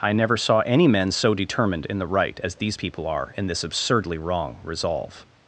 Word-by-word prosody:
I 105 - +2
never 110 +2 +3
saw 110 0 +3
any 125 +10 +5
men 95 -2 +4
so 105 - +3
determined 100 -4 -1
in 100 - -4
the 95 - -3
right 95 +3 0
as - - -4
these 105 -1 -3
people 90 -5 -7
are 80 - -4
in 100 -1 -3
this 85 - -2
absurdly 85 -1 0
wrong 85 -5 -4
resolve." - - -5
95 Hz, 210 wpm, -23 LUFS, 85-105 Hz, -, any